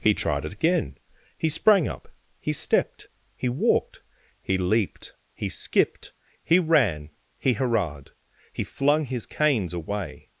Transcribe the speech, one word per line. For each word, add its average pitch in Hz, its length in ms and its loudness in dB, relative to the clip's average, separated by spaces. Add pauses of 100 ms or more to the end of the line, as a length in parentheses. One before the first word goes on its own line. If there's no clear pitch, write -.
He 107 140 2
tried 73 300 -2
it 80 80 -4
again; 135 440 -2 (400)
he 160 100 -4
sprang 180 400 2
up; - 200 -6 (320)
he - 140 -2
stepped; - 540 -2 (300)
he 127 100 -2
walked; 147 540 0 (400)
he 95 160 -2
leaped; 95 560 -2 (220)
he 104 120 -4
skipped; - 640 -2 (320)
he 165 140 2
ran; 117 540 0 (260)
he 131 160 0
hurrahed; 101 580 -2 (400)
he - 120 -4
flung 147 420 2
his 120 220 -4
canes 117 460 0
away. 85 560 -6 (120)